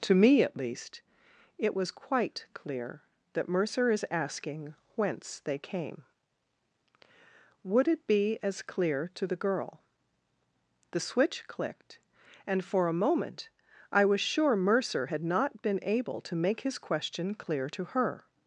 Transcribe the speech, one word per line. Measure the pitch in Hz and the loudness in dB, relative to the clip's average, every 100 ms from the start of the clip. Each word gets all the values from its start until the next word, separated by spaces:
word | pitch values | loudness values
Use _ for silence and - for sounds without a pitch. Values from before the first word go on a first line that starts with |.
To | - | 6
me, | 190 220 277 | 8 8 8
at | 160 - | 4 0
least, | 123 123 - - _ _ _ - _ - | -6 -8 -12 -16 _ _ _ -20 _ -4
it | 220 | -2
was | 190 185 | 0 -4
quite | - - 262 202 - - | -6 -4 -2 0 -6 -14
clear | - - 131 120 - _ _ _ | -12 -6 -6 -6 -12 _ _ _
that | - - | -4 0
Mercer | 180 214 - 247 | 0 0 0 2
is | 214 - | 2 0
asking | 170 143 - - 151 151 - _ | -2 -2 -6 -8 -8 -10 -16 _
whence | - 202 123 - - | -2 -2 -2 -10 -10
they | - 143 | -6 -6
came. | - 185 147 - - _ _ _ _ _ _ _ _ _ - - - - - _ | -4 -6 -6 -10 -18 _ _ _ _ _ _ _ _ _ -20 -20 -20 -20 -20 _
Would | 185 220 277 | 0 2 4
it | 320 - | 0 2
be | 208 208 220 | 2 2 0
as | 202 190 | -4 -4
clear | - - 170 139 175 | -8 0 0 0 -4
to | - 185 | -6 -6
the | |
girl? | 175 196 185 123 - _ _ _ _ _ _ _ _ _ _ _ | -2 -2 -2 -4 -10 _ _ _ _ _ _ _ _ _ _ _
The | 170 | -4
switch | - - 285 - - | -2 2 2 0 -12
clicked, | - 156 - _ - _ _ - - - | -6 -6 -6 _ -20 _ _ -20 -16 -4
and | 190 | -2
for | 180 190 175 | 0 2 2
a | |
moment | 165 226 330 120 131 - _ _ - - | 2 2 2 -2 -8 -16 _ _ -20 -2
I | 202 | 4
was | 202 202 | 4 4
sure | - - 302 | 0 2 2
Mercer | 208 185 240 - 147 | 4 4 2 2 -4
had | 143 151 | -2 -2
not | 165 180 277 - | 0 0 0 -2
been | 214 196 | -2 -2
able | - 226 240 - | 0 -2 -2 -8
to | - | -4
make | 170 180 220 | 0 0 0
his | - - | -4 -6
question | - 156 - - 180 | -4 -2 -2 -4 -6
clear | 208 - 147 135 | -6 -4 -2 -2
to | - 175 | -6 -4
her. | 262 214 - _ _ | 0 0 -4 _ _